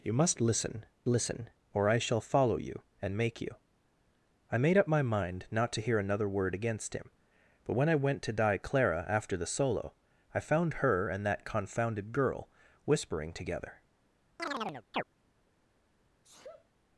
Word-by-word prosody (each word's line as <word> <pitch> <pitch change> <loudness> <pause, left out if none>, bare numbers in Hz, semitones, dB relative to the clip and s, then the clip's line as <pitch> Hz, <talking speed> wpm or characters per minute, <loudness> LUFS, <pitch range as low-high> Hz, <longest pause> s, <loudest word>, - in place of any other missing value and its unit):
"You 105 - -2
must 155 +3 +4
listen 115 0 +1 0.2
listen, 120 0 0 0.2
or 100 0 +4
I 115 - +6
shall 115 -2 +1
follow 135 -5 +4
you - - -8 0.2
and 100 +1 -4
make 115 0 -1
you. - - -5 1.0
I 115 - +1
made 165 +10 +5
up 200 - +7
my 155 -1 +4
mind 100 -7 -2
not 115 +2 +1
to 115 - -1
hear 110 -1 +2
another 100 +1 0
word 95 -2 -1
against 110 +2 -3
him, - - -9 0.5
but - - -2
when 140 +7 +3
I 165 - +6
went 140 -1 +1
to 115 - -2
die 105 -3 +3
Clara 130 +3 +1
after 105 -2 0
the 85 -2 -4
solo, - - -1 0.4
I - - +1
found 155 0 +1
her 90 - +2
and 100 +2 -4
that 100 - 0
confounded 110 0 -3
girl 135 -4 0 0.4
whispering 80 +2 0
together. - - -8
115 Hz, 150 wpm, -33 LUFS, 100-125 Hz, 1.0 s, up